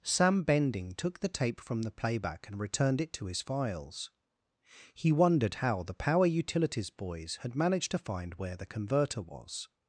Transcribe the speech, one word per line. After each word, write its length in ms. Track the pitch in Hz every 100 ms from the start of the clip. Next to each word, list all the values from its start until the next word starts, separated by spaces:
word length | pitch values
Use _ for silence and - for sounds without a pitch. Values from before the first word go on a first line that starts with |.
Sam 400 | - - 185 196
Bending 500 | 156 147 143 101 90
took 260 | 90 175 -
the 80 | 190
tape 320 | - 120 -
from 220 | - 113
the 100 | 110
playback 560 | - 117 117 98 - -
and 120 | 101
returned 420 | 104 - 135 135
it 100 | 160
to 120 | -
his 160 | 95 90
files. 720 | - 135 127 85 69 - - _ _ _ _ _ _ - -
He 180 | - 160
wondered 440 | 151 175 165 107
how 300 | - 131 98
the 100 | 87
Power 320 | 92 - 170 180
Utilities 640 | 165 156 170 160 - -
boys 480 | - 92 82 82 -
had 180 | 127 131
managed 360 | 170 190 -
to 60 | 175
find 360 | - 92 87 87
where 220 | 92 90
the 80 | 98
Converter 560 | 110 104 139 143 -
was. 480 | 85 65 - - - _